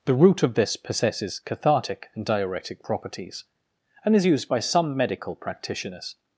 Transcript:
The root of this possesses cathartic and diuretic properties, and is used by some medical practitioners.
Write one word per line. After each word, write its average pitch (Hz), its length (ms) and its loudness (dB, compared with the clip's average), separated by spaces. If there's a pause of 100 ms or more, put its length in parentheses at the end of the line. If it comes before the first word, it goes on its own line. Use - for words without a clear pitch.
The 131 100 4
root 180 260 6
of 123 140 0
this 107 220 2
possesses - 600 -2
cathartic - 760 -2
and 107 100 -8
diuretic 95 560 -4
properties, - 640 -10 (600)
and 214 120 4
is 185 120 4
used 156 220 4
by 123 140 0
some 160 340 0
medical 117 400 -2
practitioners. - 800 -10 (220)